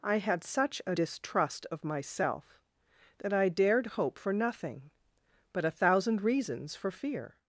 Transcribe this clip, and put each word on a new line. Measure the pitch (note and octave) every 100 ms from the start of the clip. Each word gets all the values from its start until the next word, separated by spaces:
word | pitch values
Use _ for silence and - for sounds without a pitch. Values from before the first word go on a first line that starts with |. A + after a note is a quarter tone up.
I | G#3 G#3
had | G#3 F3
such | - - C#4 - -
a |
distrust | E3+ E3 - - G3 D3+ - -
of | D#3+
myself, | D#3 D3+ C#3 - D#3 C#3+ - - _ _ _ _ - _
that | G3+
I | G3 F#3+
dared | E3+ G3 A#3 A#3
hope | - D3+ -
for | G3+
nothing, | G3+ A#3 - D#3+ A#2 C#3 _ _ _ _ _ _
but | F#3+
a | D#3+
thousand | - F3+ F#3+ G#3 A3
reasons | G#3 C4+ G#3 A#2 D3
for | - G3
fear. | - C#4 A3 - _